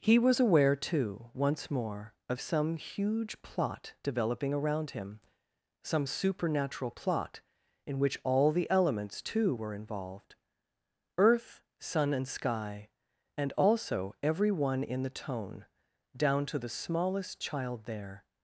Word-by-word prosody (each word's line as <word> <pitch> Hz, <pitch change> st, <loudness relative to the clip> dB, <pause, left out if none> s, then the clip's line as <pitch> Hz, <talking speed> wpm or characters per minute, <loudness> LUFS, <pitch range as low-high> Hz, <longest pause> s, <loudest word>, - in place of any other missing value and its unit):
He 225 Hz, +1 st, +8 dB
was 250 Hz, +1 st, +5 dB
aware, 155 Hz, -, +7 dB
too, 120 Hz, -, -2 dB
once 140 Hz, +3 st, 0 dB
more, 110 Hz, -5 st, -4 dB
of 125 Hz, +2 st, -3 dB
some 160 Hz, 0 st, 0 dB
huge 215 Hz, +6 st, -3 dB
plot 445 Hz, -1 st, -4 dB
developing 120 Hz, +1 st, 0 dB
around 150 Hz, +1 st, 0 dB
him, 100 Hz, +2 st, -8 dB, 0.6 s
some 150 Hz, -3 st, 0 dB
supernatural 145 Hz, -7 st, -1 dB
plot -, -, -3 dB, 0.5 s
in 135 Hz, -1 st, -4 dB
which 140 Hz, -1 st, +1 dB
all 135 Hz, +4 st, +5 dB
the 175 Hz, +1 st, +1 dB
elements 135 Hz, -, +2 dB
too 220 Hz, -, +1 dB
were 110 Hz, -3 st, -5 dB
involved 100 Hz, -2 st, -9 dB, 0.8 s
earth, 230 Hz, +5 st, +5 dB, 0.2 s
sun 150 Hz, -4 st, 0 dB
and 130 Hz, -1 st, -1 dB
sky, 105 Hz, -5 st, -4 dB, 0.5 s
and 140 Hz, -1 st, -1 dB
also 190 Hz, -, +2 dB
every 165 Hz, +8 st, +2 dB
one 135 Hz, -7 st, +1 dB
in 130 Hz, -1 st, -3 dB
the 130 Hz, -, -2 dB
tone, 120 Hz, -8 st, -7 dB, 0.5 s
down 140 Hz, 0 st, +3 dB
to 145 Hz, -, -2 dB
the 120 Hz, -1 st, -6 dB
smallest 180 Hz, +9 st, -2 dB
child 125 Hz, -6 st, -4 dB
there. 100 Hz, -3 st, -9 dB
140 Hz, 135 wpm, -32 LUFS, 115-165 Hz, 0.8 s, He